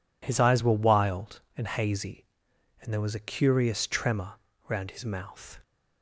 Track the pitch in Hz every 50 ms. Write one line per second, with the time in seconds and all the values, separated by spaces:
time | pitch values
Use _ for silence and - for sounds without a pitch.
0 | _ _ _ _ - - 120 - 123 123 127 117 110 120 110 104 107 113 107 104
1 | 101 101 92 90 107 - - - _ _ _ - 113 - - - 110 104 101 98
2 | - 95 - - _ _ _ _ _ _ _ _ _ _ _ _ - - 107 107
3 | 104 107 107 110 - - - - 143 135 127 131 123 117 107 - - - - -
4 | - 127 113 104 90 95 - _ _ _ _ _ _ - 113 98 98 95 - -
5 | - 113 101 92 92 - - - - - - - - _ _ _ _ _ _ _